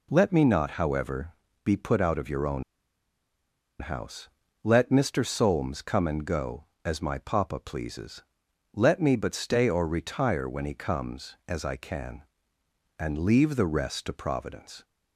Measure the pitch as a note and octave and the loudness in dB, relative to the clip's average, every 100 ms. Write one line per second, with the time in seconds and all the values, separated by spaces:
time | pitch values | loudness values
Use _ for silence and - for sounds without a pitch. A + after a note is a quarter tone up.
0 | _ E3+ G3+ E3 C#3+ F2+ D2 - D#2+ C#2 | _ 2 4 6 6 6 2 0 0 0
1 | C2+ C2+ D#2+ _ _ _ - G2+ - A2 | -2 -6 -8 _ _ _ 0 0 2 2
2 | F2 D2+ C2+ C#2 D2 C2+ - _ _ _ | 2 0 -2 -2 -2 -4 -8 _ _ _
3 | _ _ _ _ _ _ _ - - C2 | _ _ _ _ _ _ _ -14 -10 -8
4 | G#1 - - _ _ _ G#2+ A#2 B2 C3+ | -10 -16 -20 _ _ _ 4 4 6 2
5 | C#3 - A#2+ - A2 E2 C2 C#2 - G#2 | 2 -2 -2 2 2 2 -2 -8 -2 0
6 | E2+ D2+ D2+ D#2+ B1+ B1+ _ _ E2+ D#2+ | 0 -2 -2 -4 -4 -10 _ _ -6 -4
7 | D#2 C#2 - G#2+ F#2+ C2+ - C#2 A#1+ A#1+ | -4 -6 -2 -2 -2 -6 -8 -8 -8 -12
8 | G#1+ - _ _ _ _ _ G#2 B2 F3 | -14 -18 _ _ _ _ _ 2 4 4
9 | D3+ B2 F#2+ - - A#2+ B2 E2+ E2 E2 | 2 4 0 -4 0 2 2 2 0 -2
10 | - - C3 D#2 C2 C2 D2 C#2 - D#2 | -4 -2 0 0 -2 -4 -6 -6 -4 -4
11 | B1 B1 - - - E2 C#2+ C2+ - D#2 | -4 -10 -16 -20 -8 -6 -4 -8 -8 -8
12 | A#1+ B1 _ _ _ _ _ _ _ - | -8 -14 _ _ _ _ _ _ _ -8
13 | D#2 D2 F2+ A#2+ D3+ C3 F2+ D2+ C2 - | -4 -2 4 4 4 2 0 0 -2 -6
14 | - - D#2 B1+ - - - - _ _ | -8 -6 -4 -4 -6 -16 -18 -20 _ _
15 | _ | _